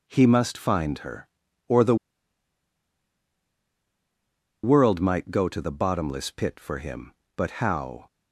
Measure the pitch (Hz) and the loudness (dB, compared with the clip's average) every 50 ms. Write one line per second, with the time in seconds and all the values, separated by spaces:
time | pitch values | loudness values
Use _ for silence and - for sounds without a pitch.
0 | _ _ - 139 131 120 120 123 120 - - - - 127 104 87 80 76 71 - | _ _ 2 4 6 6 6 4 2 -2 -8 -6 -2 -2 0 0 0 -4 -6 -6
1 | - 67 57 50 - _ _ _ _ _ _ _ _ _ 120 120 117 107 117 110 | -10 -14 -14 -14 -18 _ _ _ _ _ _ _ _ _ 4 4 4 4 2 0
2 | _ _ _ _ _ _ _ _ _ _ _ _ _ _ _ _ _ _ _ _ | _ _ _ _ _ _ _ _ _ _ _ _ _ _ _ _ _ _ _ _
3 | _ _ _ _ _ _ _ _ _ _ _ _ _ _ _ _ _ _ _ _ | _ _ _ _ _ _ _ _ _ _ _ _ _ _ _ _ _ _ _ _
4 | _ _ _ _ _ _ _ _ _ _ _ _ - 117 143 147 131 113 95 85 | _ _ _ _ _ _ _ _ _ _ _ _ 2 4 6 6 6 4 4 2
5 | 92 95 92 87 - - 87 107 95 87 - 87 76 82 71 73 101 92 92 85 | 0 0 0 -2 -4 -2 -2 -2 -2 0 -4 -6 -8 -8 -4 -2 -2 -2 -2 -2
6 | 78 73 67 69 - - _ - 113 82 - - - - 76 69 73 73 62 64 | -4 -6 -6 -8 -10 -10 _ -6 -6 -6 -6 -8 -10 -10 -10 -8 -8 -10 -12 -12
7 | 65 - _ _ _ _ _ - 92 82 - - 135 107 87 76 67 65 60 60 | -14 -18 _ _ _ _ _ -6 -6 -6 -4 -4 -4 -2 -2 -4 -6 -10 -14 -18
8 | - _ _ _ _ _ | -20 _ _ _ _ _